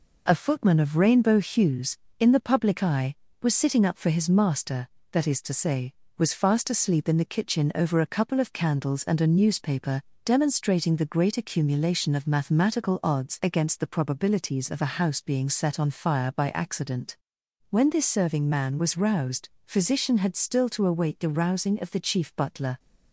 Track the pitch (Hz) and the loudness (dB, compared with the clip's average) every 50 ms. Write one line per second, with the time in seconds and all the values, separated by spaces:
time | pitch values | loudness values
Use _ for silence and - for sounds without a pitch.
0 | _ _ _ _ _ - 175 - - - 302 285 - 196 165 156 156 143 151 156 | _ _ _ _ _ 0 0 2 2 -2 -2 2 2 4 4 4 2 2 2 2
1 | 185 214 247 247 226 226 220 208 180 - - 233 208 156 131 127 127 - - _ | 4 6 6 6 6 4 4 2 2 0 0 2 2 2 2 -2 -4 -8 -8 _
2 | - - - _ 226 233 254 269 _ - 254 233 - 208 185 - 196 175 143 135 | -16 -20 -4 _ 4 4 4 4 _ 2 0 2 2 0 0 0 0 0 0 0
3 | 131 135 147 _ - - _ _ - 247 - - - 294 - 247 202 185 - - | 0 -2 -6 _ -20 -20 _ _ -2 0 0 2 0 2 4 4 2 2 0 0
4 | - 175 160 170 160 165 180 202 214 190 147 - - - 135 127 123 - - - | 0 0 0 0 2 2 4 4 4 2 0 -2 -4 -6 -6 -6 -6 -10 -14 -20
5 | _ _ - 170 156 156 139 - - - 139 - - 165 139 131 123 127 _ _ | _ _ -2 0 0 0 -2 -2 -4 -4 -4 -2 0 0 -2 -2 -4 -8 _ _
6 | - - _ - 170 156 - - - 190 214 233 - - 247 - - - 175 156 | -20 -20 _ -2 0 0 0 0 2 2 2 2 0 -2 -2 -2 0 2 0 0
7 | - - 160 165 165 _ - - - - - 165 147 147 - 165 170 160 170 165 | 2 2 2 2 0 _ -4 -6 -4 -2 -2 0 0 0 0 0 -2 2 2 0
8 | 160 - - 208 226 - 269 262 254 - _ - 170 160 147 139 131 139 139 135 | 0 0 -2 -4 -2 0 0 -2 -2 -2 _ -2 0 0 0 0 -2 -2 -4 -2
9 | - - 170 151 160 156 165 185 208 220 202 - - 151 139 131 - 139 135 135 | -2 -2 0 2 2 2 4 4 4 2 0 -2 -4 -4 -4 -4 -4 -4 -4 -4
10 | _ - - - _ - 240 269 302 294 - - - - 190 175 - 170 165 156 | _ -10 -20 -8 _ 0 2 2 2 0 0 -2 0 0 0 2 2 0 0 0
11 | 160 151 - 165 175 202 - 240 - - - 175 151 143 143 143 156 170 175 - | 0 -2 0 0 0 2 0 -4 -8 -4 -2 0 0 2 2 0 0 0 -2 -2
12 | - 156 143 143 143 151 147 143 143 - 160 156 180 214 - 240 - - 185 - | -2 -2 -2 -2 0 0 -2 -2 0 0 2 2 2 2 0 -2 -2 -2 -2 -2
13 | - 170 147 135 131 - - - - 185 - 170 156 160 - - 160 - - 170 | 0 -2 0 -2 -2 -6 -6 -4 -4 -2 0 0 -2 -2 -2 -4 -6 -4 -2 -4
14 | 151 135 143 139 196 196 208 185 - - 139 131 127 - 156 147 151 135 - - | -2 -2 -2 -2 0 0 0 -2 -2 -4 -4 -4 -4 -6 -4 -4 -4 -4 -2 -2
15 | - 160 139 - _ - 143 131 131 139 - - - 151 - - 151 147 139 - | -2 -2 -2 -4 _ -2 -2 -2 0 -2 -2 -2 -2 -2 -2 0 -2 -2 -4 -2
16 | - 170 151 135 127 127 - - 143 - - 160 175 - - - 143 - 127 123 | -2 0 0 0 -2 -2 -2 -2 -4 -2 -2 -6 -6 -6 -6 -8 -6 -4 -4 -6
17 | 131 - - _ _ _ _ _ _ _ _ _ _ _ - 208 269 302 311 320 | -6 -10 -16 _ _ _ _ _ _ _ _ _ _ _ 0 2 2 2 2 0
18 | 285 - - 214 180 165 151 151 147 147 147 143 135 131 135 147 170 165 - 170 | -2 0 0 0 0 0 0 0 0 0 0 0 -2 -2 -2 -2 -2 -2 -2 0
19 | 202 214 214 170 135 127 127 - - - _ _ _ - - 208 175 - 277 269 | 0 0 0 0 -2 -4 -6 -8 -10 -14 _ _ _ -4 -2 0 0 2 0 -2
20 | - - 247 208 185 202 - - - - - 254 254 233 - - 202 180 170 165 | 0 0 0 2 2 0 0 -2 -4 0 0 0 0 0 0 0 0 0 2 0
21 | 175 156 - _ - 160 147 160 170 180 185 185 - 202 202 - - 175 - 190 | -2 -2 -2 _ -4 -2 0 0 0 0 0 -2 0 -2 -2 -2 -4 -6 -6 -4
22 | - - - 196 156 - _ - 147 - _ - 139 131 127 - _ _ _ _ | -4 -2 -2 -2 -2 -2 _ -4 -4 -4 _ -6 -6 -6 -6 -8 _ _ _ _
23 | _ _ | _ _